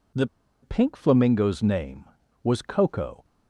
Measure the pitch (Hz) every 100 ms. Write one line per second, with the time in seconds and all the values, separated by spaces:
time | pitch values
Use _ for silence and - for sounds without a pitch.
0 | _ 131 131 _ _ _ _ - 269 -
1 | 156 127 123 110 104 92 104 95 69 67
2 | - _ _ _ 117 123 - - 196 -
3 | 65 - _ _